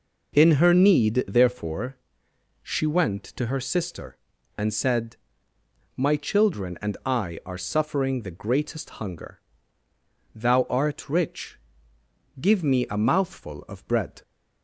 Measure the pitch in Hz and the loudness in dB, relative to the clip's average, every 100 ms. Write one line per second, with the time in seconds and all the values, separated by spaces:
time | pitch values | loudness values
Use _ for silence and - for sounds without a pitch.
0 | _ _ _ 143 165 143 175 180 196 160 | _ _ _ 4 6 6 4 6 6 6
1 | 110 120 - 113 123 - 82 80 123 - | 4 0 0 4 2 2 -6 -6 -6 -10
2 | _ _ _ _ _ _ - - 156 160 | _ _ _ _ _ _ -8 -4 0 2
3 | 143 101 - - 117 131 - 180 - - | 0 -2 -8 -6 -4 -4 -2 -4 -4 -10
4 | 67 _ _ _ _ - 104 - 135 120 | -12 _ _ _ _ -4 -4 -2 0 0
5 | 117 - _ _ _ _ _ _ _ - | -2 -14 _ _ _ _ _ _ _ -2
6 | 139 151 - 202 214 107 92 90 104 98 | 0 0 0 2 2 0 -6 -4 -4 -4
7 | 131 123 92 85 - 90 - 156 151 143 | -2 -2 -2 -6 -8 -8 -2 -2 0 -2
8 | 135 131 101 87 104 135 151 156 - - | -2 -2 -6 -8 0 0 0 -10 -14 -8
9 | 104 82 80 98 _ _ _ _ _ _ | -6 -6 -12 -14 _ _ _ _ _ _
10 | _ _ _ 113 117 127 127 127 151 143 | _ _ _ -4 2 2 2 0 0 -4
11 | - 160 170 - - - _ _ _ _ | -2 -2 -2 -6 -16 -16 _ _ _ _
12 | _ _ _ - 165 208 156 131 120 104 | _ _ _ -2 0 2 2 0 0 0
13 | 113 170 185 - - 76 - 101 - 117 | 2 2 -2 -8 -10 -10 -10 -14 -2 -2
14 | 90 - _ _ _ _ | -2 -10 _ _ _ _